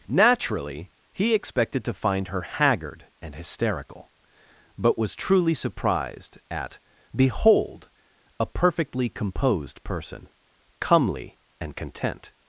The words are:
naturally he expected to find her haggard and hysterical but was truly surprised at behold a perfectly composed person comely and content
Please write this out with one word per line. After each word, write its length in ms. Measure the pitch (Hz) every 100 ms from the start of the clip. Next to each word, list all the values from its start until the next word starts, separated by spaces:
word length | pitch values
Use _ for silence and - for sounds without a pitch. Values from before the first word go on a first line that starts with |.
| -
naturally 840 | 143 220 247 - 95 73 71 90 _ _
he 220 | - 226
expected 500 | 214 - - 113 135
to 80 | 113
find 360 | 110 107 95 92
her 120 | 92
haggard 640 | 87 - 147 107 76 87 - _
and 140 | 80
hysterical 760 | 73 82 - 113 80 - - - _ _ _ _ _ _ -
but 200 | 110 110
was 180 | 107
truly 380 | - - 190 170
surprised 840 | 156 123 - 110 85 65 50 - - _
at 300 | 82 65 - _ _ _
behold 720 | 117 131 - 220 175 - - - _ _ _ _ _
a 80 | 113
perfectly 640 | - 175 - 151 131 123
composed 760 | - 104 - 135 92 69 -
person 440 | - 90 - 53 - _ _ _ _ _
comely 580 | - 170 113 67 60 _ _ _
and 160 | 78 -
content 560 | 73 - 113 - - _